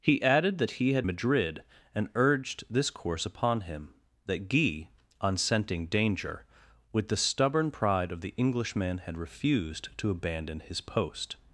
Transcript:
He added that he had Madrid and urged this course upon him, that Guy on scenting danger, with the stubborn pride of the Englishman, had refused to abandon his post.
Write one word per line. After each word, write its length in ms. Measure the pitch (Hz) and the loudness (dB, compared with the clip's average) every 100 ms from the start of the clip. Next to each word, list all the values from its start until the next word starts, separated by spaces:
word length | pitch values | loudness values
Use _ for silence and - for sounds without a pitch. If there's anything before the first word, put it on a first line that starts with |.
He 200 | - 143 | 4 4
added 340 | 131 143 185 190 | 6 6 4 0
that 140 | 110 | -2
he 220 | - 127 | 2 2
had 140 | 135 | 2
Madrid 580 | 95 87 117 139 85 80 - - _ | 0 -2 2 2 0 -4 -16 -20 _
and 140 | 104 107 | -4 -2
urged 500 | 117 131 139 131 - - | 2 4 4 -2 -12 -2
this 220 | 117 143 | -2 -2
course 340 | - 87 82 | -4 -4 -4
upon 360 | 101 - 120 117 | -6 -2 0 0
him, 320 | 85 76 76 _ _ _ | -4 -10 -12 _ _ _
that 240 | - 92 98 | -6 -4 0
Guy 400 | 139 139 78 80 _ _ _ | 0 0 -4 -12 _ _ _
on 160 | 98 92 | -2 0
scenting 500 | - 110 104 85 85 | 2 0 0 -4 0
danger, 580 | 107 110 92 73 80 - - - - _ | 2 2 0 -4 -10 -16 -20 -20 -20 _
with 160 | 110 104 | -2 0
the 100 | 104 | 0
stubborn 540 | - - 135 156 156 | 0 2 2 2 0
pride 400 | - 107 95 90 | 0 2 2 0
of 100 | 85 | -4
the 140 | 92 - | -6 0
Englishman, 640 | 127 120 110 107 90 90 | 2 2 -2 -2 -2 -2
had 180 | - 82 | -6 -8
refused 720 | 82 - 143 135 80 78 - - | -8 -2 0 2 0 -8 -12 -4
to 120 | 107 | -2
abandon 500 | 87 87 80 78 80 | -2 -2 -4 -6 -8
his 200 | - 90 | -8 -10
post. 540 | - - 82 - - - _ | -2 -2 -2 -6 -12 -14 _